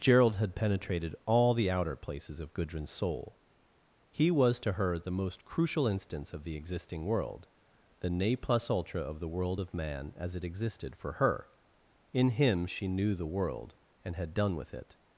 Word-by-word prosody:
Gerald 125 -5 +8
had 100 -4 0
penetrated 95 -6 0
all 120 +2 +7
the 115 -5 +3
outer 90 -3 0
places 75 +2 -9
of 80 -1 -10
Gudrun's 80 -3 -4
soul. - - -4 0.7
He 160 +3 +4
was 125 -6 +5
to 105 - +1
her 90 -3 +1
the 85 +2 -6
most 95 0 -3
crucial 165 -3 +1
instance 95 -9 -3
of 75 - -9
the 80 0 -6
existing 85 +1 -7
world, 110 0 -2 0.5
the 90 - -2
ne 95 +7 +2
plus 120 -2 +1
ultra - - -1
of 75 0 -6
the 85 - -5
world 90 +3 -1
of 90 -2 -5
man 75 -3 -5
as 90 +1 -6
it 90 - -6
existed 100 +3 -5
for - - -7
her. - - +2 0.6
In 130 0 +6
him 110 -8 +4
she 95 +2 -4
knew 100 +2 +1
the 85 -2 -4
world, 95 +1 -3 0.3
and 85 - -5
had 85 -2 -5
done 100 -2 +2
with 70 - -8
it. - - -12
95 Hz, 185 wpm, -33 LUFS, 85-110 Hz, 0.7 s, Gerald